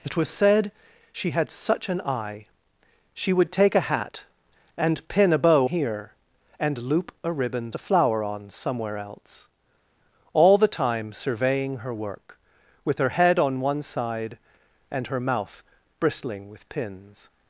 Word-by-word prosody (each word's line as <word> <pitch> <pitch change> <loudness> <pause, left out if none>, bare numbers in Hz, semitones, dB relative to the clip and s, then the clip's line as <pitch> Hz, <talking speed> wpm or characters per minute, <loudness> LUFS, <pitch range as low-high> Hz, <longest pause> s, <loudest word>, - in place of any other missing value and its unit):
It 145 - -7
was 160 - +2
said 205 +1 +4 0.4
she - - -3
had - - 0
such - - -1
an 180 0 -1
eye; 110 -5 -5 0.7
she 190 - 0
would 180 -2 +3
take 195 +2 +4
a - - +4
hat - - -3 0.5
and 160 0 0
pin 200 0 +4
a 155 - +5
bow 150 -6 +5
here, 115 - -2 0.4
and 150 -4 -1
loop 150 +9 -1
a 170 - -2
ribbon 125 -6 -3
a - - -7
flower 130 - +3
on 105 -1 -7
somewhere 110 -1 -5
else, 100 0 -12 0.9
all 180 +6 +8
the 215 0 +5
time 115 -6 -2
surveying 135 +3 -1
her 125 +1 -7
work 105 -3 -10 0.5
with - - -1
her - - +3
head 175 0 +4
on 135 -6 +2
one 140 +2 -1
side 115 -4 -5 0.5
and 130 -3 -4
her 130 -3 -3
mouth 120 - -3 0.4
bristling 100 0 -2
with 105 -1 -20
pins. 100 -1 -10
130 Hz, 155 wpm, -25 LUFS, 110-165 Hz, 0.9 s, all